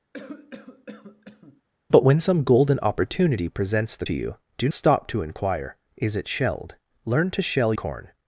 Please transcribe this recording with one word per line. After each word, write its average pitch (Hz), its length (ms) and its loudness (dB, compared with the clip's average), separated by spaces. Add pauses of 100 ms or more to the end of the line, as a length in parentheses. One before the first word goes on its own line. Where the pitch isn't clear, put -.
(1900)
But 139 140 6
when 147 160 6
some 170 240 2
golden 135 340 4
opportunity 104 720 0
presents 107 480 -4
the 87 80 -6
to 85 100 -4
you, 58 220 -6 (220)
do 123 160 0
stop - 340 2
to 110 140 -4
inquire, 80 560 -4 (180)
"Is 107 220 -4
it - 100 -6
shelled?" - 480 -4 (300)
Learn 156 260 0
to - 100 -2
shell 117 320 0
corn. 71 360 -6 (180)